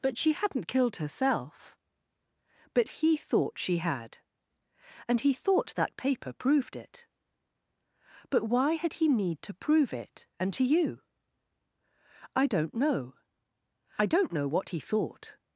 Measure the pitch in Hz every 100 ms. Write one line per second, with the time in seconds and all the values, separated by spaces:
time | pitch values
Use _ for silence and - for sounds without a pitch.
0 | 269 - 320 302 415 226 165 262 247 -
1 | 147 - 269 180 131 - - _ _ _
2 | _ _ _ _ _ _ _ - 226 -
3 | 320 311 - 214 139 - - 170 165 131
4 | 113 - _ _ _ _ _ _ - -
5 | - 240 285 254 - 370 - - - -
6 | 269 269 131 - 247 294 - 123 110 -
7 | - _ _ _ _ _ _ _ _ _
8 | _ - - 262 208 240 277 330 330 -
9 | 320 233 185 160 - 180 - 311 269 120
10 | - - - _ 190 - 254 330 277 120
11 | _ _ _ _ _ _ _ _ _ _
12 | _ - - - 269 185 160 226 294 190
13 | 123 _ _ _ _ _ _ _ _ -
14 | 196 202 - 165 143 165 - 165 - 214
15 | 143 - - - _